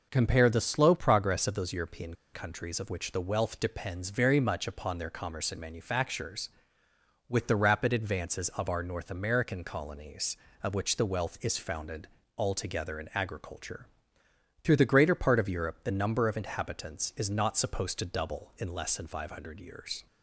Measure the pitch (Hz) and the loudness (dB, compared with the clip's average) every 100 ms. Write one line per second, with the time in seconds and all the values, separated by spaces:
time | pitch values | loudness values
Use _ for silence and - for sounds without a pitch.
0 | _ 135 113 131 123 113 - - 151 180 | _ 2 6 8 8 6 0 6 6 6
1 | - 107 101 90 - 101 90 87 82 - | 6 6 4 0 0 -2 -4 -4 -6 -6
2 | 82 85 _ - 82 82 85 85 95 90 | -10 -12 _ -12 -10 -8 -8 -6 -6 -6
3 | - 95 90 107 113 - 113 - 101 87 | -4 -4 0 0 0 -2 -4 -4 -8 -6
4 | 90 101 123 143 113 87 - - 98 87 | -6 2 4 4 4 0 -4 -4 -4 -4
5 | 82 - 87 80 - 82 80 82 - 120 | -6 -6 -8 -6 -6 -6 -10 -12 -4 -2
6 | 131 - 80 107 - _ _ _ _ _ | 0 -4 -8 -10 -12 _ _ _ _ _
7 | _ _ _ 120 - 107 104 104 123 120 | _ _ _ -2 2 4 6 4 2 0
8 | 107 92 85 - 90 - 95 87 87 87 | 0 -2 -2 -4 -4 -4 -2 -2 -2 -6
9 | - 90 104 123 117 95 80 85 73 73 | -6 -6 0 0 0 -6 -6 -6 -8 -10
10 | 73 - - - - _ 101 98 - - | -14 -8 -8 -8 -16 _ -2 -2 -2 0
11 | 107 92 85 - 110 - - 80 76 80 | 0 0 -2 -4 -4 -4 -4 -6 -6 -10
12 | - _ _ - 104 98 - 90 78 78 | -12 _ _ -2 -2 -2 -4 -4 -4 -8
13 | 78 101 90 78 - 76 - - - _ | -6 -4 -4 -8 -12 -14 -12 -12 -14 _
14 | _ _ _ _ _ _ - 143 131 135 | _ _ _ _ _ _ 4 6 8 8
15 | 160 175 - 120 98 85 82 - - 98 | 6 4 4 4 2 -2 -4 -4 -2 0
16 | 104 113 110 107 101 - - 87 80 76 | 0 2 0 0 -6 -6 -6 -6 -10 -8
17 | - - 101 104 104 - - - 92 - | -8 -4 -2 0 0 0 -2 -2 -2 -4
18 | 92 87 80 73 - - 95 87 78 - | -4 -2 -4 -6 -10 -8 -6 -4 -4 -4
19 | 82 78 78 85 80 80 - - - - | -6 -8 -8 -10 -12 -12 -14 -16 -10 -12
20 | - _ | -12 _